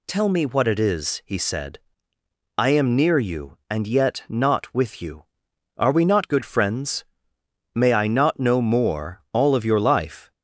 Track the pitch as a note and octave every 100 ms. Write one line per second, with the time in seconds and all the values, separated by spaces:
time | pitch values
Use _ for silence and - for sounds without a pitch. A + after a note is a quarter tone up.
0 | - G3 G#3 F3+ C#3+ C3+ A#2+ G#2 G#2+ E2+
1 | C#2+ - _ F#2+ - D#2+ C#2+ D#2 _ _
2 | _ _ _ _ _ - B2 D3 C3+ B2
3 | E3 D#3+ G2+ D#2+ C#2+ - _ A2 G#2 B2
4 | C3+ - - A2+ C3+ C3+ - B2 B2 -
5 | D#2+ D2+ _ _ _ _ _ - A#2+ D3+
6 | E3+ G3+ - C#3+ - A#2+ G2+ A#2 C#3+ -
7 | _ _ _ _ _ _ _ A#2 B2 A2+
8 | G#2+ A#2+ D3+ - B2 B2 A2+ A#2+ A2+ D2+
9 | D2+ F#2 _ A2+ C#3+ C3 A2 G#2+ A2 C3
10 | D#2 - - _